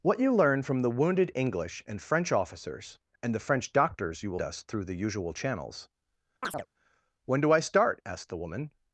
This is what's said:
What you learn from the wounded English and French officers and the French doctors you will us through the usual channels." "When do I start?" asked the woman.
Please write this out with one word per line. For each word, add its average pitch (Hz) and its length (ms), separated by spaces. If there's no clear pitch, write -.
What 185 160
you 262 140
learn 139 300
from 131 160
the 123 100
wounded 170 460
English 98 500
and 107 160
French 170 300
officers - 680
and 117 140
the - 100
French 135 260
doctors 104 520
you 104 80
will 85 100
us 71 220
through 104 200
the 90 140
usual 98 340
channels." 85 560
"When 131 160
do 151 100
I 160 80
start?" 196 440
asked - 260
the 90 80
woman. 90 340